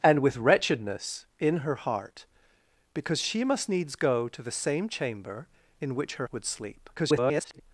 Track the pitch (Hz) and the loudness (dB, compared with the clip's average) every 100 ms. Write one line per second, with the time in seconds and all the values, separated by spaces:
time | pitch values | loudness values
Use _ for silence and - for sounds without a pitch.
0 | 160 147 135 120 117 196 - 135 104 98 | 8 6 4 4 6 6 4 -2 -2 -6
1 | - - - _ 156 170 143 135 135 107 | -8 -12 -16 _ 0 0 -2 -4 -2 -4
2 | 95 - - _ _ _ _ _ _ - | -6 -18 -20 _ _ _ _ _ _ -8
3 | 143 156 - 220 254 277 - 185 156 - | -4 -2 -2 -2 0 0 0 -2 -2 0
4 | 143 120 120 - 120 - 156 147 214 - | 2 2 0 -6 -8 -4 -2 0 -2 -4
5 | 135 107 98 104 156 _ _ _ 143 127 | -4 -6 -10 -12 -14 _ _ _ -4 -2
6 | - - 123 120 - - 107 - - - | -4 -6 -6 -6 -8 -8 -10 -14 -20 -4
7 | 147 143 127 147 - - - | 0 2 2 0 -4 -18 -20